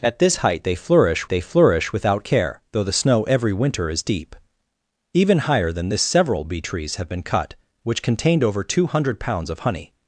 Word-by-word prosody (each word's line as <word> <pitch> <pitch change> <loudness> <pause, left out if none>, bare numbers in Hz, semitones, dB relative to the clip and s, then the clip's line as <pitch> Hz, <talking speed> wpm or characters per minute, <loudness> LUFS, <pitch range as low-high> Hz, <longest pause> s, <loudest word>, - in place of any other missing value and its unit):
At 120 0 0
this 180 0 +4
height 85 -3 -1
they 90 -1 -2
flourish 170 - +3
they 90 -1 -1
flourish 170 - +3
without 105 -2 -1
care, - - -1
though 105 -2 -1
the 100 - -4
snow 120 -1 +3
every 120 -4 +1
winter 95 - -2
is 80 +1 -2
deep. - - -5 0.8
Even 190 0 +4
higher 125 - 0
than 85 +2 -5
this 105 - 0
several 175 - +2
bee 85 -1 -7
trees 80 -3 -6
have 90 -3 -8
been 90 -1 -7
cut - - -3 0.3
which 115 -1 -2
contained 125 +4 +2
over 100 -2 -2
two 180 - +1
hundred 140 -8 -2
pounds - - -5
of - - -7
honey. - - -5
110 Hz, 205 wpm, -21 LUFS, 90-150 Hz, 0.8 s, this